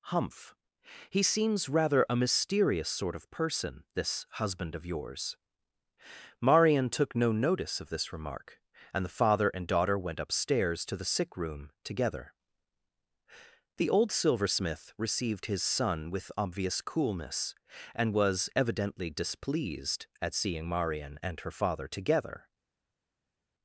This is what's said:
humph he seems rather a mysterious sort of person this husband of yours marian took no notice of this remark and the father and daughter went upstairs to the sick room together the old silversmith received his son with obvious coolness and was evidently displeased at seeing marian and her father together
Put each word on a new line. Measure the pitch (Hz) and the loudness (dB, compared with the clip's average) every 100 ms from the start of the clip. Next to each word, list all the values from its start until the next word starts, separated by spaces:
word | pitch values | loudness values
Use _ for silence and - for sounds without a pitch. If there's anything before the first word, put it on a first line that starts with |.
humph | - 175 95 - - _ _ _ - - - | 0 0 0 -6 -20 _ _ _ -20 -20 -4
he | 202 | 0
seems | 196 220 220 208 - | 2 2 2 0 2
rather | 156 156 135 - | 2 4 4 4
a | |
mysterious | 123 123 - - 202 175 87 - | 2 2 2 0 2 4 2 -2
sort | - 92 | -2 -2
of | 82 - | -4 -10
person | - 160 - 82 65 - | -4 -4 -2 -6 -8 -6
this | - 170 - - | -4 -4 -6 -8
husband | - 107 95 85 | -4 -4 -2 -6
of | 82 | -6
yours | 85 80 64 67 - - _ _ _ _ _ _ - - - _ | -4 -4 -4 -8 -10 -10 _ _ _ _ _ _ -20 -20 -20 _
marian | 120 160 165 147 127 | 4 8 8 6 2
took | - 143 | 0 0
no | 117 120 | 2 2
notice | 110 139 185 76 - | 4 2 0 -2 -6
of | 78 | -6
this | 82 - | -6 -4
remark | 82 76 65 - - _ - - | -6 -6 -8 -12 -20 _ -20 -6
and | 95 | -4
the | 90 - | -4 2
father | 113 104 101 | 4 6 4
and | 92 87 | 0 2
daughter | 90 92 101 | 2 4 2
went | 90 80 | -2 -6
upstairs | 76 - - 135 90 85 | -4 -4 0 2 2 0
to | - 92 | -4 -4
the | |
sick | 92 - 175 - | -2 -2 -2 -4
room | 82 73 73 _ | -6 -6 -12 _
together | - 107 120 78 67 _ _ _ _ _ _ _ _ _ _ - - _ _ - | -8 -2 0 -2 -12 _ _ _ _ _ _ _ _ _ _ -20 -20 _ _ -2
the | - | 4
old | 196 226 | 4 4
silversmith | - 165 117 98 - 90 78 - - | 2 2 4 2 2 0 -2 -10 -6
received | 110 - 120 101 | -4 -2 -2 -2
his | - 98 | -2 -2
son | - - 117 82 80 | 0 0 0 0 -2
with | 95 - - | -6 -4 -4
obvious | 98 92 92 - | -2 -2 -2 -2
coolness | - 165 131 92 65 - - - _ - - | -2 0 0 0 -4 -6 -6 -10 _ -20 -12
and | - 113 | -2 2
was | 104 101 92 - | 4 4 2 0
evidently | - 120 104 101 - 87 | 0 0 0 -4 -4 -6
displeased | 76 85 - - 156 110 69 67 - - _ | -4 -6 -4 -4 -2 -2 -4 -6 -6 -8 _
at | 87 | -4
seeing | - 101 80 82 | -2 -2 -2 -2
marian | 85 82 76 71 76 | 0 0 -2 -8 -8
and | 90 82 | -8 -6
her | - | -10
father | - 98 78 69 | -2 -2 -2 -6
together | - 92 151 - - _ _ _ _ _ _ _ _ _ _ _ _ | -4 0 0 0 -14 _ _ _ _ _ _ _ _ _ _ _ _